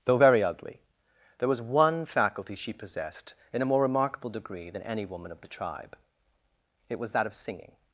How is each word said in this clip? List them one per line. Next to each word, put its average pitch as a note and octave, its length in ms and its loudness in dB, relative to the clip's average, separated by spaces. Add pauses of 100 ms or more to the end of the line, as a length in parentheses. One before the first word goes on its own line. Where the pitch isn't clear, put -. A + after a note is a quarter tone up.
Though B2+ 120 4
very B2+ 260 8
ugly, - 380 -4 (600)
there B2 80 2
was B2 140 0
one D#3 440 2
faculty G#2 500 0
she - 180 -8
possessed - 600 -10 (180)
in B2 100 -2
a C3 40 0
more C3+ 160 4
remarkable C3 480 0
degree F#2 400 -10
than F#2+ 120 -10
any A2 240 -6
woman F2+ 260 -10
of E2 100 -14
the - 60 -20
tribe. - 480 -10 (920)
It A2 120 -6
was A2 120 -6
that A2 140 0
of G#2 80 -8
singing. - 380 -12 (220)